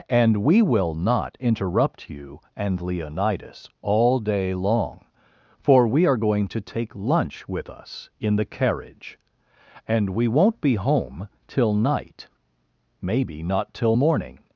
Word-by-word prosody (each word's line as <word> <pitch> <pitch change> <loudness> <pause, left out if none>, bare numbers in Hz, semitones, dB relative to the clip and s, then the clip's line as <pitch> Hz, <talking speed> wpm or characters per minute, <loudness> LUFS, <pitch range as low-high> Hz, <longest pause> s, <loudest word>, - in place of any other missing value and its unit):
"And 120 -3 +4
we 160 - +5
will 95 - +1
not 110 +9 -1
interrupt 110 -8 0
you 70 -1 -13 0.2
and 95 -3 -3
Leonidas 90 +3 -4
all 120 +5 +3
day 100 -4 -1
long, 100 +4 -1 0.5
for 130 -4 +6
we 150 +10 +3
are 135 - +3
going 105 -2 +1
to 115 - -5
take 115 +3 -7
lunch 100 - -1
with - - -6
us - - -14
in 105 -1 0
the 105 +1 0
carriage, - - -4 0.7
and 110 -3 +1
we 115 +5 +1
won't 185 - +3
be 140 -5 +2
home 95 -3 -1 0.2
till 115 -5 +1
night 120 +8 -2 0.7
maybe 95 -6 -2
not 95 +3 -2
till 115 -2 +1
morning! 125 - +1
105 Hz, 140 wpm, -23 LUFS, 95-120 Hz, 0.7 s, for